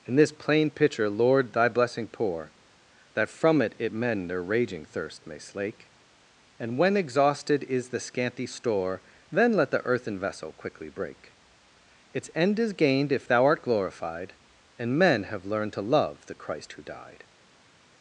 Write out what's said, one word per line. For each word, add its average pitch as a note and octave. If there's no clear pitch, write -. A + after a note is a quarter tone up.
In A#2+
this D3
plain D3+
pitcher, D3
Lord, A#2+
Thy A#2
blessing A#2
pour, E2
That A2
from D#3+
it G#2
it A2
men A2
their F2+
raging G2
thirst -
may D#2
slake, -
And A#2+
when G3
exhausted C#3+
is B2+
the A#2
scanty B2
store, F#2
Then A3+
let E3
the C3
earthen A#2
vessel E2+
quickly -
break; D2
Its -
end G3
is A3+
gained C#3
if B2+
Thou B2
art D3+
glorified, F2+
And B2
men D3
have F#2+
learned G#2+
to G#2+
love G#2
the F#2+
Christ -
who -
died. -